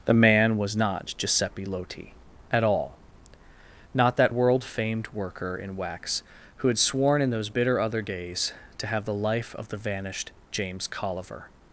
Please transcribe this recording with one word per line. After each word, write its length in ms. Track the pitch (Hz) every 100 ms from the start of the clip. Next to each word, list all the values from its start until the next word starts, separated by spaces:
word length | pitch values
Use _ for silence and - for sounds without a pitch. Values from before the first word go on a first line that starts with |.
The 80 | -
man 440 | 117 113 107 113 107
was 180 | 101
not 380 | 107 107 87 - -
Giuseppe 480 | 98 - 95 -
Loti 480 | 98 92 90 - - - - - -
at 120 | 120
all! 340 | 110 92 69 - - - - - - - - - -
not 240 | 131 123 127
that 180 | 127
world 340 | 117 123 127
famed 440 | - - 110 113 110
worker 420 | 107 95 - 92 90
in 200 | 98 95
wax 460 | 90 85 - - - - - -
who 100 | 131
had 100 | 113
sworn 440 | - 135 139 147
in 80 | 135
those 200 | 113 104
bitter 320 | 120 120 117
other 220 | 110 110
days 520 | 107 92 87 92 - - - -
to 100 | 107
have 180 | 107 107
the 80 |
life 420 | 104 107 113 113 -
of 120 | 113
the 80 | 104
vanished 540 | 107 98 95 - - - -
James 360 | - 95 92 -
Colliver. 560 | - 98 90 92 - - - -